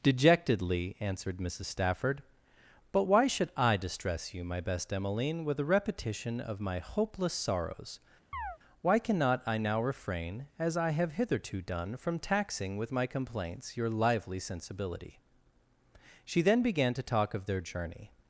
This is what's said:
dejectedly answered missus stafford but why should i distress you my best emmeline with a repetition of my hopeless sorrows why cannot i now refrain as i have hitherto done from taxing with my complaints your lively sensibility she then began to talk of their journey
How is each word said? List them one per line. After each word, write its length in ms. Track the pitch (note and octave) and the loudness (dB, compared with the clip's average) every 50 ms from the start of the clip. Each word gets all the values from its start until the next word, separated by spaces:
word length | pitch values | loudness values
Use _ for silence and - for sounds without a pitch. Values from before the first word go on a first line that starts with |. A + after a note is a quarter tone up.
| - | 6
dejectedly 920 | C#3+ C3 B2+ C3+ D#3+ E3+ E3+ - - A#2+ F#2 F2+ F2 F2+ F2 F2 F#2+ - _ | 4 4 8 8 8 8 8 6 2 2 2 4 2 2 2 0 -4 -4 _
answered 400 | G#2+ G2+ F#2+ - - G2 F2+ F2+ | -4 -4 -4 -2 -4 -6 -4 -2
missus 280 | F#2 F2 - - - | -4 -4 -4 -6 -10
stafford 560 | - - - F#2+ F#2 F#2 - - C3 C#3 C#3 - _ _ _ _ _ _ _ - - - - _ _ | -8 -2 0 0 0 0 0 0 -2 -2 -4 -8 _ _ _ _ _ _ _ -20 -20 -20 -20 _ _
but 120 | - F#3+ | 0 0
why 260 | G3 F#3 G3 A3 C4+ | 4 6 6 6 6
should 220 | C4+ - - F#3 - - | 4 2 0 -2 -2 2
i 200 | - B2+ A#2+ G#2+ | 2 4 4 4
distress 580 | F#2+ F#2+ F2 - - - F#2+ E2+ E2 - - - | 4 2 -4 -6 -2 -2 -2 -2 -2 -4 -8 -8
you 100 | F2 F2 | -6 -4
my 160 | F2 F2 F2 | -4 -4 -2
best 320 | F2 F#2+ F#2 F2 - - | -2 -2 -2 -2 -2 -4
emmeline 520 | G2+ F#2+ G2 G2 G2+ A2 B2+ D3 D#3+ E3+ D#3+ | -2 -2 0 0 0 0 0 -2 -2 -2 -2
with 160 | D3 C#3+ C#3 | -2 -2 -2
a 40 | C#3+ | 2
repetition 760 | D3 F#3 G3+ G3+ - - - - A2+ G#2 - - A#2+ A#2 A#2+ | 2 2 2 2 -2 -6 -4 -4 -6 -6 -4 -4 -4 -4 -4
of 200 | - A2+ G#2 F#2+ | -4 -6 -6 -4
my 200 | G#2 F#2+ F#2 F2+ | -2 -2 -2 -4
hopeless 540 | - - - G#3+ A3 G#3+ - - F#3 E3+ - | -6 -4 -2 -2 -2 -2 -2 -4 -4 -2 -2
sorrows 680 | - - - G2 F2 E2 E2+ F#2 - - - - - _ _ - _ _ _ C6+ C6 A5+ G5 - - - - - _ | -2 -2 -2 0 0 -2 -4 -6 -10 -12 -14 -14 -16 _ _ -20 _ _ _ -8 -8 -8 -8 -10 -12 -18 -20 -20 _
why 180 | - E3+ G3+ A#3 | 2 2 2 2
cannot 440 | - - G#3+ E3+ C#3+ B2+ B2+ B2 - | 2 0 2 4 4 4 2 2 0
i 140 | A#2 A2 A2 | -2 0 0
now 240 | A2 G#2 G#2+ A2+ | 2 2 2 2
refrain 640 | A#2 C3 C3 - - - F2+ E2+ E2+ E2+ F#2+ A#2 C#3+ - _ - | 0 -2 -4 -4 -4 -4 -2 -2 -4 -4 -6 -8 -12 -14 _ -2
as 200 | E3 E3+ D#3+ E3+ | -2 -2 0 0
i 120 | E3 E3 | 0 0
have 220 | D3+ D#3 F3 E3 | 2 0 0 -2
hitherto 480 | C#3+ F3+ A#3+ A3+ C#3+ G#2+ - - - F#2+ | 0 -2 0 0 0 -2 -2 -4 -6 -6
done 360 | F2 - F2+ E2+ F2 F#2+ A#2 | -4 -4 -4 -4 -4 -4 -6
from 220 | - - E3+ E3+ D#3+ | -6 -4 -4 -4 -4
taxing 600 | - - G3 G#3 G3+ - - - G2 F#2+ G2 G2+ | -2 0 0 0 0 -4 -6 -6 -4 -4 -4 -4
with 120 | A2+ - | -4 -2
my 140 | C3 B2+ B2+ | -2 -2 -2
complaints 720 | B2+ - C#3 C3 A#2 A#2 G#2+ F2+ E2 F#2 - - - - | -2 -2 -6 -6 -4 -4 -4 -4 -4 -6 -8 -12 -10 -6
your 140 | A#2 A#2 A#2 | -4 -2 -2
lively 480 | A2 A2 A2 A#2 A#2+ G#2+ - F#2 F#2 F#2 | 2 2 4 4 4 2 -2 -4 -6 -6
sensibility 800 | - - F#2+ E2+ - - F#2+ F#2+ G2+ F2+ F2 - - - - - _ _ _ _ _ _ _ _ _ _ _ _ _ _ _ - - - - - _ | -6 -6 -8 -8 -8 -10 -8 -6 -6 -6 -6 -8 -10 -14 -16 -20 _ _ _ _ _ _ _ _ _ _ _ _ _ _ _ -20 -20 -20 -20 -20 _
she 160 | - - E3+ | 0 2 4
then 220 | D#3+ F#3+ A3 B3 | 6 6 6 6
began 320 | A#3 B3 F#3+ D3+ C3 B2 A#2+ | 4 2 2 4 2 2 2
to 80 | C3+ | 0
talk 320 | - - B2+ A2 G#2 - - | -2 2 2 2 2 2 0
of 100 | G#2 F#2 | -6 -2
their 160 | G#2 G2 F#2 | -2 -2 -2
journey 500 | F2 - - F2 E2+ D#2+ E2 - - - - _ _ | -2 -4 -4 -4 -4 -4 -6 -10 -16 -20 -20 _ _